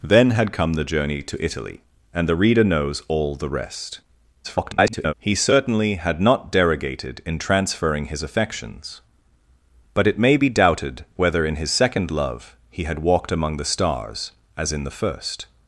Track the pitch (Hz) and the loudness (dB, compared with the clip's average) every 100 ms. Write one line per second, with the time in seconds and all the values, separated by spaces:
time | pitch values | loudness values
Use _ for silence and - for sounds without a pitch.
0 | 76 107 127 117 107 - 82 80 73 78 | 6 6 6 4 0 0 0 0 0 -2
1 | 73 71 69 - 82 - 50 50 _ _ | -2 -4 -8 -6 -4 -6 -12 -14 _ _
2 | _ 87 82 85 107 113 107 80 71 73 | _ -2 0 4 6 6 4 4 0 -4
3 | - 78 73 69 76 67 - - - - | -4 -2 -2 -4 -4 -4 -6 -12 -14 -16
4 | _ _ _ _ - - - - 92 - | _ _ _ _ -6 -6 -2 2 2 2
5 | 78 - 104 98 - 139 131 110 107 92 | -2 -2 0 0 4 4 4 0 0 0
6 | 87 78 107 131 - 95 87 76 71 65 | -2 2 2 2 2 2 4 2 -4 -8
7 | 65 64 - 80 - 98 95 - 82 73 | -10 -10 -8 -6 0 0 0 -2 -2 -2
8 | 73 76 73 110 107 - 57 - - - | -4 -8 -4 -2 -2 -6 -12 -14 -16 -18
9 | _ _ _ _ _ _ _ _ _ 104 | _ _ _ _ _ _ _ _ _ 0
10 | 101 98 123 143 139 110 92 80 71 64 | 2 4 2 4 2 4 4 4 -6 -10
11 | - - 90 82 78 76 80 - 127 104 | -16 0 0 2 0 -2 -4 0 0 0
12 | 85 76 67 58 - _ _ - 80 76 | -2 -2 -4 -6 -16 _ _ -8 -6 -2
13 | 82 90 - 85 78 76 71 - 90 64 | 2 2 0 -2 -2 -4 -6 -2 -2 -2
14 | 53 55 - _ _ - 78 76 69 - | -8 -12 -14 _ _ -8 -6 -4 -6 -4
15 | 104 64 - - - _ | -6 -4 -10 -12 -16 _